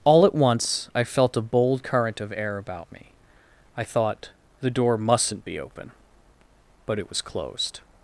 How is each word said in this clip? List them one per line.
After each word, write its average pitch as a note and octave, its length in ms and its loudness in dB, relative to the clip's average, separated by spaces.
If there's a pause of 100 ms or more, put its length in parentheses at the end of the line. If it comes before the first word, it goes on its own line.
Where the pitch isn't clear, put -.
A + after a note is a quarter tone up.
All D#3+ 220 8
at G3+ 80 4
once B2 600 0
I A#2+ 80 0
felt B2+ 340 0
a A#2 40 0
bold B2 420 0
current A#2 400 -2
of G#2 160 -8
air G#2 220 -6
about F2+ 340 -12
me. - 180 -20 (640)
I A#2 80 -6
thought A2 460 -2 (320)
the C3 80 -2
door A#2+ 280 2
mustn't G#2+ 460 0
be E2+ 160 -10
open; - 320 -14 (920)
but G#2+ 140 -4
it F2+ 120 -10
was - 120 -8
closed. - 600 -8 (220)